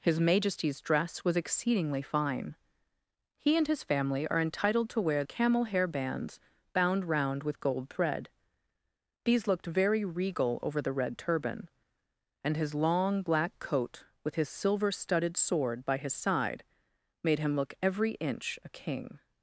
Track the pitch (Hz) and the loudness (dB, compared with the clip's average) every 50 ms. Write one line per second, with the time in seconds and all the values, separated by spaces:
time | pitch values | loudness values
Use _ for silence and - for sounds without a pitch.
0 | - 175 156 165 165 170 180 202 190 202 - - - 151 135 - _ - 156 151 | 2 2 2 4 4 4 4 4 2 0 -2 -2 -2 -2 -2 -4 _ 2 2 2
1 | 170 165 - - - 180 165 175 165 - - - - 233 240 202 160 147 143 135 | 2 -2 -8 -2 -2 0 0 0 -2 -2 -6 -2 0 0 2 2 2 0 -2 -2
2 | 147 - - 151 151 143 131 120 - 151 147 _ _ _ _ _ _ _ _ _ | -4 -2 0 0 0 0 -2 -4 -6 -8 -12 _ _ _ _ _ _ _ _ _
3 | _ _ _ _ _ _ _ _ _ 285 311 330 311 277 311 - - - 147 139 | _ _ _ _ _ _ _ _ _ 2 4 4 2 2 0 -2 0 0 0 0
4 | 139 139 135 135 151 - - 165 160 160 - - - 208 214 233 233 226 - 240 | 2 0 0 -2 0 0 0 0 0 0 0 0 0 2 2 2 0 0 -2 0
5 | 185 160 147 147 143 - - - 233 240 240 240 240 214 196 185 185 175 160 139 | 0 2 0 0 -2 -4 -2 0 2 2 4 2 0 0 0 0 0 0 -2 -4
6 | 131 131 131 131 135 - - - _ _ _ _ _ _ _ 185 180 180 190 196 | -4 -2 -4 -4 -6 -8 -10 -16 _ _ _ _ _ _ _ 2 2 4 2 0
7 | 185 170 156 151 139 135 139 139 143 151 147 _ - 143 127 131 131 - - - | 0 0 2 2 2 0 0 -2 -2 -4 -6 _ -2 0 0 0 -4 -6 -2 0
8 | 175 156 - - 160 - _ _ _ _ _ _ _ _ _ _ _ _ _ _ | 0 0 0 -4 -6 -12 _ _ _ _ _ _ _ _ _ _ _ _ _ _
9 | _ _ _ _ _ 240 240 233 - 208 190 175 - 175 160 185 190 202 214 220 | _ _ _ _ _ 2 2 2 4 2 0 0 -2 -2 2 2 2 4 2 0
10 | 214 185 160 170 185 196 180 - 131 120 120 - - 147 147 151 127 147 135 139 | 0 -2 -2 -2 -2 -2 0 0 0 0 0 -2 -4 -2 -2 0 -2 0 0 0
11 | 127 123 123 - - - 165 156 - 120 107 - - - _ _ _ _ _ _ | -2 -2 -4 -6 -2 0 0 0 0 -2 -6 -6 -10 -14 _ _ _ _ _ _
12 | _ _ _ _ _ _ _ _ - 151 156 156 160 147 147 147 156 160 170 180 | _ _ _ _ _ _ _ _ -4 -2 0 0 -2 -2 0 0 2 2 2 2
13 | 185 196 202 196 180 170 160 156 160 - _ _ - - 156 135 120 - - - | 2 2 0 -2 0 2 2 2 2 0 _ _ -4 0 0 0 0 -2 -8 -20
14 | - _ _ _ _ 151 - 170 151 - - - - 196 208 202 208 202 190 - | -20 _ _ _ _ -4 -2 -2 -2 -2 -4 -2 0 0 0 2 0 -2 -2 -4
15 | - - 185 165 170 170 170 - - - 180 160 135 120 117 123 127 - 135 135 | -4 0 0 0 0 0 -2 -2 0 0 2 0 2 0 -2 -2 -2 -2 -2 -2
16 | 139 135 - - - 202 180 143 120 90 - - - _ _ _ _ _ _ _ | -2 -6 -6 -2 0 0 2 2 0 -2 -4 -8 -12 _ _ _ _ _ _ _
17 | _ _ _ _ - 165 156 147 156 147 147 143 139 _ - _ - 190 185 202 | _ _ _ _ 2 2 2 2 2 0 0 0 -2 _ -4 _ -2 0 0 0
18 | 220 226 - - 175 147 120 - - - - - - 156 - - - 170 - - | -2 -2 -2 -4 -4 -4 -4 -4 -6 -8 -8 -10 -14 -18 -18 -10 -8 -6 -6 -6
19 | - - - 143 _ _ _ _ | -8 -12 -16 -18 _ _ _ _